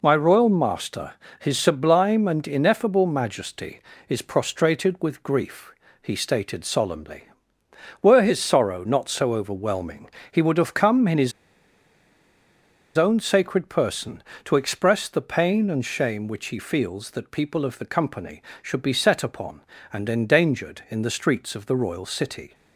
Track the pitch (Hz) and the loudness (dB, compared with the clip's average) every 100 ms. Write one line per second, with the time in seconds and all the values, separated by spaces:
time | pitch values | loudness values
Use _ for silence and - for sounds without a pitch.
0 | 151 151 156 202 240 185 120 90 - - | 6 4 6 6 6 4 2 -2 -8 -10
1 | 71 - - - 147 131 - 143 156 165 | -10 -14 -20 -6 -4 2 2 2 4 4
2 | 196 220 202 156 147 143 165 226 226 190 | 4 2 2 0 -2 2 2 2 0 2
3 | 185 143 113 - - - 78 - - - | 2 0 -2 -6 -14 -12 -12 -14 -20 -20
4 | _ 123 - 143 - - 165 160 190 180 | _ -6 0 0 0 0 0 2 -2 -2
5 | 160 139 - 135 - - - _ _ _ | -6 -6 -2 -2 -2 -12 -20 _ _ _
6 | - 101 - 120 98 90 - - 101 80 | -8 -6 -2 -2 -2 -8 -4 -2 -2 -6
7 | 78 - - _ _ _ _ - - - | -12 -18 -20 _ _ _ _ -20 -20 2
8 | 196 254 196 185 - 147 104 92 95 131 | 6 8 6 0 4 4 4 -2 0 0
9 | - - 131 113 101 95 107 95 85 - | 0 -2 0 0 -4 -4 -2 -4 -6 -12
10 | - - - - 160 165 160 - 208 254 | -20 -20 -4 0 2 2 0 2 2 4
11 | 214 160 127 - _ _ _ _ _ _ | 2 2 0 -2 _ _ _ _ _ _
12 | _ _ _ _ _ _ _ _ _ 165 | _ _ _ _ _ _ _ _ _ 2
13 | 180 226 - 196 185 190 - - 113 - | 2 2 2 0 2 -4 -2 -2 -2 -4
14 | 117 - - - - 143 135 - 185 214 | -12 -14 -18 -20 0 0 0 0 2 2
15 | - 160 - - 175 214 208 143 117 - | -2 -6 -2 0 2 2 0 -2 -4 -2
16 | 131 107 107 107 - 110 - 151 98 95 | -2 -2 -8 -8 -8 -10 -4 -2 -2 -6
17 | - - - - 147 165 135 - - - | -10 -10 -8 -6 -4 -4 -4 -6 -4 -2
18 | 151 - 85 76 - - - 131 139 127 | -2 -6 -12 -16 -20 -18 -8 -4 -2 2
19 | 214 180 110 - 98 - _ - - 101 | 2 2 -4 -8 -14 -14 _ -20 -12 -8
20 | 104 117 110 151 170 123 95 - - 110 | -4 -2 4 4 4 -2 -6 -16 -10 -6
21 | 113 - - 123 - 107 107 131 107 87 | -4 -2 -2 -2 -6 -12 -4 -2 -2 -6
22 | 95 - 143 - - _ _ | -10 -6 -6 -8 -18 _ _